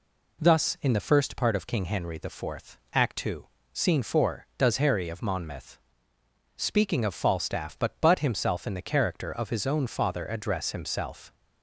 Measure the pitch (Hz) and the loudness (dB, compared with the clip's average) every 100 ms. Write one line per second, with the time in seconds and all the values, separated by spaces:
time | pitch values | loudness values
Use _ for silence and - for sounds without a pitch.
0 | _ _ _ _ 151 160 - - 139 110 | _ _ _ _ 6 6 2 0 2 2
1 | - 147 - - 120 101 - 110 87 101 | 4 4 4 0 2 2 0 -2 0 -2
2 | 85 80 90 - 85 73 - - _ 131 | -2 -6 -8 -6 -6 -6 -12 -20 _ 0
3 | 123 - 113 80 - _ _ - - 156 | 0 -2 -4 -4 -10 _ _ -4 2 2
4 | 117 160 104 82 - - 127 113 147 104 | 2 2 2 -2 -14 0 2 4 2 2
5 | 87 82 107 92 80 69 - - _ _ | -2 -4 -2 -2 -4 -10 -12 -20 _ _
6 | _ _ _ _ _ - - 208 214 139 | _ _ _ _ _ -8 -2 0 0 0
7 | 110 - 117 95 - 92 78 - 113 _ | -2 0 0 0 -2 -4 -6 -4 -4 _
8 | 160 180 143 107 113 90 120 95 - 147 | 2 4 0 0 -2 -2 -4 -6 -2 0
9 | 101 - 85 78 117 113 131 151 127 - | 0 -2 -6 -4 -4 -2 -2 -2 -2 0
10 | 104 90 85 110 107 85 - 92 82 - | 0 0 -6 -4 -2 -2 -2 -6 -6 -4
11 | 78 - - _ _ _ | -6 -8 -20 _ _ _